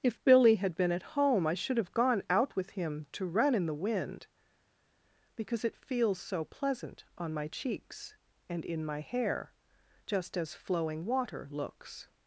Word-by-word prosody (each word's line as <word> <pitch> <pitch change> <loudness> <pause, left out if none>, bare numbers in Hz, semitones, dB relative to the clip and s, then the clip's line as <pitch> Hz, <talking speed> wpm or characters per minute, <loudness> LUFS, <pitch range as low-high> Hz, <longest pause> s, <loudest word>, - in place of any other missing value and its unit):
If 245 -3 0
Billy 255 -4 +10
had 190 -4 -2
been 180 0 +2
at 175 - -4
home 280 - +4
I 155 - +2
should 235 +8 -2
have 210 -6 -1
gone 240 -3 +3
out 230 +9 +3
with 190 0 -3
him 155 -6 -4
to 190 - -4
run 230 +11 +3
in 190 -8 +1
the 155 - -1
wind, 200 +9 -3 1.1
because 225 +1 -4
it 230 - -1
feels 230 -8 0
so 175 -3 -3
pleasant 275 - -5
on 165 -3 -4
my 150 -1 -3
cheeks 270 - -7 0.3
and 170 -2 -4
in 160 -2 -4
my 150 -1 -4
hair, 245 +9 -2 0.5
just 190 -3 -3
as 165 -1 -3
flowing 165 -2 -3
water 250 - -2
looks. 145 0 -8
190 Hz, 170 wpm, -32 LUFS, 165-240 Hz, 1.1 s, Billy